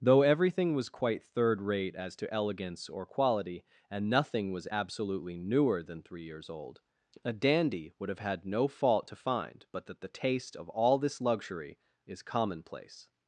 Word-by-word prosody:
Though 130 +2 +9
everything 175 +3 +5
was 130 -4 -1
quite 120 -4 -1
third 115 -4 +2
rate 100 -2 -1
as 95 -1 -8
to - - -6
elegance 100 -5 -3
or 95 - -8
quality, 105 -10 0 0.3
and 100 +1 -3
nothing 120 -6 +2
was 90 -2 -7
absolutely 95 -3 -4
newer 105 - +2
than 80 -1 -13
three 85 -2 -13
years 80 -1 -13
old, - - -11 0.5
a 120 - -1
dandy 135 - +2
would 100 - -6
have 100 - -6
had 100 -3 -4
no 115 +8 +1
fault 140 - +2
to - - -14
find - - -3
but - - -8
that - - -15
the - - -9
taste 130 -1 -3
of - - -12
all 120 +4 +5
this 145 -1 -2
luxury 115 -4 -2 0.3
is - - -12
commonplace. 100 -9 -5
105 Hz, 175 wpm, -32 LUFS, 95-130 Hz, 0.5 s, Though